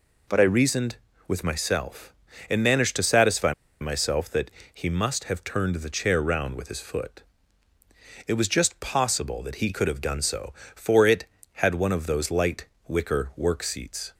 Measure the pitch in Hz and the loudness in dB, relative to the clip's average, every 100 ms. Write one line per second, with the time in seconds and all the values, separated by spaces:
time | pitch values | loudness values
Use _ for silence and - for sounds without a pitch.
0 | _ _ _ 101 98 107 135 131 123 - | _ _ _ 4 6 6 2 0 -4 -8
1 | _ _ - 92 80 78 - 90 - - | _ _ -6 -4 -2 -4 0 -2 -2 -14
2 | - _ _ - - 107 113 131 120 - | -20 _ _ -20 -4 0 2 2 2 0
3 | 92 117 110 - 85 73 _ _ 76 73 | 2 6 4 4 -2 -2 _ _ -6 -4
4 | - 76 - 78 73 - - - 87 85 | 0 -2 0 -4 -4 -12 -20 -6 -2 0
5 | 117 - - 92 - 101 95 85 78 - | -2 -4 -6 -6 -4 -2 -2 -2 -6 -4
6 | 101 85 76 82 67 62 - - - - | 0 2 2 -2 -4 -8 -10 -12 -8 -8
7 | - - _ _ _ _ _ _ _ _ | -8 -14 _ _ _ _ _ _ _ _
8 | - - - 113 110 160 175 - - 135 | -20 -14 -4 0 2 2 0 -2 -2 0
9 | 127 - 69 60 65 - 107 - 92 69 | 0 -2 -4 -8 -8 -4 -4 -2 -2 -2
10 | 71 71 - - - - - - - 110 | -6 -4 -4 -6 -10 -16 -20 -8 4 6
11 | 107 110 - _ - - 98 87 95 90 | 8 4 0 _ -20 0 0 2 0 0
12 | 78 76 76 85 87 85 - _ - 85 | -2 -2 0 0 0 -2 -16 _ -4 -4
13 | - 73 67 - 80 78 - - - - | 0 -2 -2 -2 -2 -2 -6 -8 -10 -12
14 | - | -12